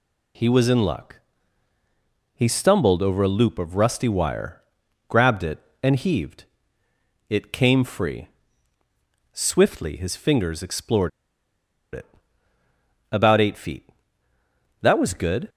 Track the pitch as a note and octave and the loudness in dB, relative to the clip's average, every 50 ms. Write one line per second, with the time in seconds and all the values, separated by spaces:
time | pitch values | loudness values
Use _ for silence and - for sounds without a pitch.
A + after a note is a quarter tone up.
0 | _ _ _ _ _ _ _ - A#2 A#2+ B2 B2+ A#2 B2 B2+ B2 G#2+ F2 C2 - | _ _ _ _ _ _ _ -2 0 2 2 2 2 2 2 2 0 0 -4 -6
1 | - _ - _ _ _ _ _ _ _ _ _ _ _ _ _ _ _ _ _ | -12 _ -20 _ _ _ _ _ _ _ _ _ _ _ _ _ _ _ _ _
2 | _ _ _ _ _ _ _ _ B2 A#2 - - - F#3 G3+ G#3 C#3 G2+ F#2 E2+ | _ _ _ _ _ _ _ _ -2 -2 -2 2 2 2 4 4 4 2 2 2
3 | G2 G2 F#2 G2 G2+ F#2+ G2 G#2 A#2+ G#2+ - - F2 D#2+ F2 G2 G#2+ B2 - - | 0 -2 0 0 0 0 2 2 0 0 0 -4 -10 -6 0 0 0 0 0 -2
4 | - A#2+ G2+ F2+ E2 D2 A#1 G#1+ G#1 - - _ _ _ _ _ _ _ _ _ | -4 -2 -2 -2 -2 -2 -4 -6 -10 -12 -14 _ _ _ _ _ _ _ _ _
5 | _ _ - A2+ B2 B2+ A#2 F#2+ F2 D#2+ D2+ - _ _ _ _ - C3+ C#3 B2+ | _ _ 2 4 4 4 2 0 -4 -6 -6 -8 _ _ _ _ 0 0 0 0
6 | - G3 E3 G#2 D2 - - - - _ _ _ _ _ _ _ _ _ _ _ | 0 -2 -2 -2 -4 -6 -12 -20 -20 _ _ _ _ _ _ _ _ _ _ _
7 | _ _ _ _ _ _ G#2+ G#2 - _ - - B2+ B2 C3 C3 B2+ - - - | _ _ _ _ _ _ -4 -4 -4 _ -4 0 2 4 4 2 0 -2 -4 -6
8 | G2 D2+ B1+ A1+ - _ _ _ _ _ _ _ _ _ _ _ _ _ _ _ | -6 -6 -6 -10 -14 _ _ _ _ _ _ _ _ _ _ _ _ _ _ _
9 | _ _ _ _ _ _ _ - - - - F3+ F#3+ G3+ - - F2+ D2+ D2 C#2+ | _ _ _ _ _ _ _ -6 -6 -2 2 2 2 2 2 -8 -8 -8 -8 -8
10 | F2 F2+ - - - D3+ D3+ B2 F#2 E2 D#2+ D#2+ F#2+ F2 - - - - A#2+ G#2 | -8 -8 -8 -4 -2 0 0 0 0 -2 -6 -8 -10 -10 -10 -12 -4 -2 0 0
11 | F2+ E2 _ _ _ _ _ _ _ _ _ _ _ _ _ _ _ _ - B2 | 0 -2 _ _ _ _ _ _ _ _ _ _ _ _ _ _ _ _ -16 -16
12 | - _ _ _ _ _ _ _ _ _ _ _ _ _ _ _ _ _ _ _ | -16 _ _ _ _ _ _ _ _ _ _ _ _ _ _ _ _ _ _ _
13 | _ _ - G#2 G#2 A2 A2 G#2+ G#2+ G#2 - - - E2+ C#2 - _ _ _ _ | _ _ -2 2 4 4 6 4 2 0 -2 -8 -12 -12 -12 -12 _ _ _ _
14 | _ _ _ _ _ _ _ _ _ _ _ _ _ _ _ _ - A#2+ G3 E4 | _ _ _ _ _ _ _ _ _ _ _ _ _ _ _ _ 0 0 2 2
15 | C#4 - F2 - F#2 E2 F2+ A#2+ F3+ - _ | -2 -4 -4 -4 -4 -4 -2 -4 -6 -10 _